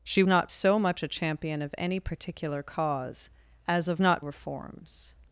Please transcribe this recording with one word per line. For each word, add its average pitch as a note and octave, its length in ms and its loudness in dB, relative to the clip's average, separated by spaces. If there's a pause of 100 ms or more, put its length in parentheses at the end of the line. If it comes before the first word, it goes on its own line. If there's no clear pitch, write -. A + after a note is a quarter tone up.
She - 220 4
not F#3 260 4
so G3 280 4
much F#3 240 0
a D#3 60 -4
champion D#3 540 -4
of C#3+ 160 -6
any F#3 220 -2
particular D#3 600 -6
cause C#3+ 680 -4 (380)
as F3 200 2
of E3+ 140 0
not F3+ 260 4
reforms. - 920 -12 (200)